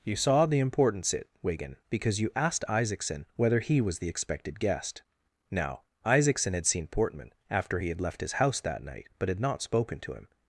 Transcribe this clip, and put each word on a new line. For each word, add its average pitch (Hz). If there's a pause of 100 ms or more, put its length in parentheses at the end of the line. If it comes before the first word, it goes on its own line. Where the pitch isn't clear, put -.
You 107
saw 143
the 151
importance 127
it, - (140)
Wigan, 71 (160)
because 107
you 110
asked 156
Isaacson 104
whether 117
he 147
was 95
the 87
expected -
guest. - (480)
Now, 73 (220)
Isaacson 131
had 87
seen 82
Portman 76 (200)
after 92
he 87
had 85
left 87
his -
house 135
that 71
night, 67 (100)
but 95
had 95
not 139
spoken 113
to -
him. 50 (200)